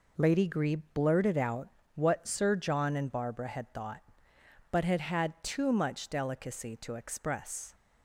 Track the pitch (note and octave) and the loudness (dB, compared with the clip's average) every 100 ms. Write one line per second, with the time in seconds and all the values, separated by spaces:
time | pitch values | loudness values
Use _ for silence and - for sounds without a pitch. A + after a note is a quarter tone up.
0 | _ - D#3+ E3+ F#3+ D#3 D3+ D#3 - - | _ 2 4 6 4 2 0 0 -2 2
1 | D3 E3+ G3+ D#3 A#2+ A#2 D3 _ _ - | 4 4 4 2 0 -2 -8 _ _ 0
2 | D#3+ E3+ - - G3+ G3+ E3+ D3 C#3+ D3 | 2 2 -2 0 2 2 0 0 0 0
3 | C#3 B2 A#2+ A#2 B2 C3+ A#2+ - G#2+ - | -2 -2 -4 -6 -8 -8 -10 -10 -10 -10
4 | _ _ _ _ - - _ F3 E3+ F3 | _ _ _ _ -20 -20 _ 0 2 0
5 | D3+ F3 E3 - - - C#4 A3+ C#3+ - | 0 -2 -2 -4 -8 -2 2 2 0 -4
6 | - C#3+ C3+ C3 C3 - A#2 A2+ - A#2 | -6 -4 -4 -6 -8 -10 -10 -10 -8 -10
7 | - - D#3 B2+ - - - _ _ _ | -10 -8 -4 -6 -6 -12 -12 _ _ _